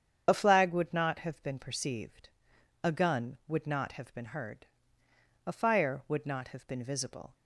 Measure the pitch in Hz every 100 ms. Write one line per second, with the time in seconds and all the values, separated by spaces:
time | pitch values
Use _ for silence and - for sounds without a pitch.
0 | _ _ - 196 208 190 185 175 165 170
1 | 165 - 170 - 147 135 - - 147 117
2 | 82 - - _ _ _ _ _ 170 156
3 | 180 135 117 135 - 156 151 143 127 -
4 | 123 - 113 156 110 123 - _ _ _
5 | _ _ _ _ - - 226 220 143 135
6 | - 147 147 135 123 127 - 127 120 139
7 | 131 - - _